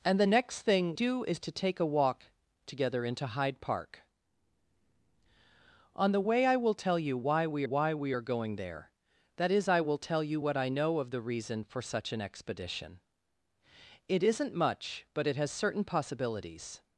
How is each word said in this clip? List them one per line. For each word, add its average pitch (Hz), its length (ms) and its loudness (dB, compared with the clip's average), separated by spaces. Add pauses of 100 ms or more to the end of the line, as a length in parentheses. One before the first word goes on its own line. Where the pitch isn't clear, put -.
"And 190 160 2
the 202 80 6
next 226 360 2
thing 180 320 2
do 247 320 -2
is 170 160 -2
to - 120 -8
take 185 260 -2
a 170 80 2
walk 143 380 2 (420)
together 127 380 -2
into 123 240 -4
Hyde 135 320 -2
Park. - 400 -4 (2000)
On 196 160 6
the 196 80 4
way 226 260 4
I 262 100 6
will 233 180 2
tell 180 240 2
you 143 180 0
why 147 300 2
we 151 180 0
why 143 320 2
we 143 180 -2
are 123 100 0
going 113 340 -2
there 87 360 -10 (460)
that 180 140 2
is, 202 160 4
I 175 140 4
will 147 160 0
tell 160 260 -2
you 151 160 -2
what 147 180 0
I 131 120 0
know 151 320 0
of 123 100 -4
the 123 100 -4
reason 113 440 -4
for - 180 -8
such - 300 -6
an 110 100 -4
expedition. 92 760 -10 (1080)
It 180 140 2
isn't 226 320 2
much - 600 -2
but 147 140 0
it 135 80 0
has 147 160 -2
certain 208 320 -2
possibilities." 113 960 -6 (180)